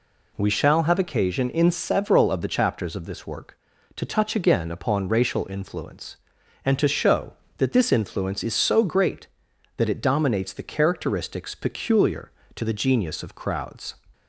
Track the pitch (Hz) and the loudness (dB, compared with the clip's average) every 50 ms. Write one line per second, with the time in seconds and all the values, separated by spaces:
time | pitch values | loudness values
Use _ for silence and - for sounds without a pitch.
0 | _ _ _ _ _ _ _ - 101 107 - - - 143 151 165 156 156 175 175 | _ _ _ _ _ _ _ -2 0 0 0 2 4 4 4 4 2 2 0 0
1 | 180 - - 120 98 92 90 - 123 123 - 165 170 175 170 - - - - 196 | 0 -2 0 0 0 2 0 0 -2 0 2 4 4 4 2 0 -4 0 0 0
2 | 208 - 202 151 117 90 90 87 90 101 - - 117 95 - - 90 85 82 98 | 2 4 4 4 4 4 2 0 -2 -4 0 0 0 0 0 -2 -6 -6 -6 -6
3 | 82 98 85 - - - 76 69 - - _ _ _ _ _ _ _ _ - - | -8 -8 -10 -10 -8 -8 -8 -8 -10 -16 _ _ _ _ _ _ _ _ -8 -8
4 | - - - 214 214 - - 220 165 180 143 90 80 82 85 - - 123 107 98 | -8 -2 0 -2 0 0 -2 0 2 2 2 2 0 -4 -6 -4 -2 0 0 0
5 | 95 92 107 113 123 - - 113 90 - 95 98 95 - - 85 78 - - - | 0 2 2 2 2 2 0 -4 -4 -4 -6 -8 -8 -6 -8 -8 -8 -8 -14 -16
6 | - - - _ _ _ _ _ _ _ _ _ _ 139 139 - - 139 - - | -16 -18 -18 _ _ _ _ _ _ _ _ _ _ 0 2 2 2 0 0 2
7 | - 208 135 78 64 58 - _ _ _ _ - 131 127 - 247 247 - - 113 | 4 4 2 2 0 -8 -16 _ _ _ _ -2 -2 2 4 2 4 4 2 2
8 | 104 - - 107 92 95 95 - - 117 - - - - 214 220 233 170 - 190 | 0 -2 -2 -2 -2 -2 -4 -4 -4 -4 -2 -2 -2 2 2 2 2 2 2 0
9 | 190 151 - - - _ _ _ _ _ _ _ _ _ _ - 117 107 95 113 | 0 0 -2 -6 -18 _ _ _ _ _ _ _ _ _ _ -2 0 0 0 0
10 | 113 135 135 156 156 135 110 95 95 - - - - - - - 151 165 180 - | 0 0 0 2 2 2 0 0 -2 -6 -8 -12 -12 -8 0 2 2 2 2 0
11 | - 135 107 87 - - - - - - - _ - 135 - - - - 226 214 | -2 -2 -2 -2 -4 -6 -8 -10 -10 -10 -14 _ -6 -4 -4 -4 0 2 4 4
12 | 170 107 80 85 - - _ _ _ _ - - 117 110 107 101 127 131 131 117 | 4 2 0 -4 -10 -14 _ _ _ _ -8 -4 -2 -2 -2 0 2 2 2 2
13 | 95 78 76 - - 92 - - - 101 87 76 67 - - - - - - _ | 0 -2 -6 -8 -10 -12 -12 -6 -4 -4 -2 -2 -6 -8 -12 -14 -16 -16 -16 _
14 | _ - _ _ _ | _ -20 _ _ _